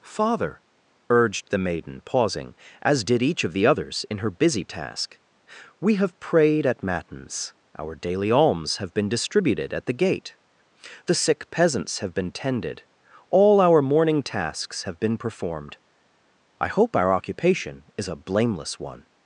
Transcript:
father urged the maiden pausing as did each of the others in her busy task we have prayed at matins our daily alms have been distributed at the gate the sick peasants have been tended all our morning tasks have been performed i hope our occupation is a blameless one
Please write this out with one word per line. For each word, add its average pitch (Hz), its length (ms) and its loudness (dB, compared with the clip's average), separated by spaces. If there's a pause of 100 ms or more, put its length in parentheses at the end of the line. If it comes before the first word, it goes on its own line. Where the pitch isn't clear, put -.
father 208 600 -4 (480)
urged 120 420 2
the 101 60 2
maiden 82 480 -4
pausing 90 500 -2 (260)
as 135 220 2
did 117 180 2
each 139 220 0
of 87 100 -4
the 95 120 2
others 104 440 0
in 104 100 -6
her 104 120 -4
busy 120 340 0
task - 540 -12 (600)
we 208 160 2
have 190 240 -4
prayed 151 460 4
at 123 160 0
matins 76 720 -6 (240)
our 78 160 -10
daily 92 380 -2
alms 113 460 2
have 95 180 -10
been 104 140 0
distributed 117 680 0
at 82 100 -8
the 127 80 -4
gate 143 440 -2 (680)
the 180 80 0
sick - 380 -2
peasants 151 480 0
have 92 160 -6
been 92 160 -2
tended 107 520 -6 (460)
all 202 320 6
our 170 180 8
morning 147 440 2
tasks - 600 -6
have 90 160 -10
been 113 180 0
performed 82 600 -8 (840)
i - 80 0
hope 208 280 0
our 92 180 2
occupation 92 720 -2 (100)
is 104 120 -6
a 87 80 -8
blameless 95 640 -2
one 65 260 -14 (200)